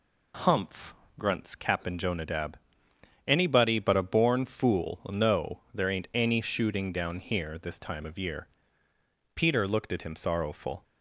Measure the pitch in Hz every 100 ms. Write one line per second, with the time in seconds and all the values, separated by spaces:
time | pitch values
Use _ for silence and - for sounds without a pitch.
0 | _ _ _ - - 143 90 - - -
1 | _ - 104 87 - - - 98 90 87
2 | 92 85 80 80 76 - _ _ _ _
3 | - _ - 151 180 127 113 113 104 95
4 | 92 110 117 123 131 - 127 95 80 80
5 | - 101 110 95 76 - _ 104 95 95
6 | 85 120 117 117 - - 110 98 98 90
7 | 85 87 - 107 78 80 90 - - 80
8 | 78 82 92 76 - _ _ _ _ _
9 | _ _ _ - 165 135 98 107 - 90
10 | 82 80 90 85 76 - 65 - _ _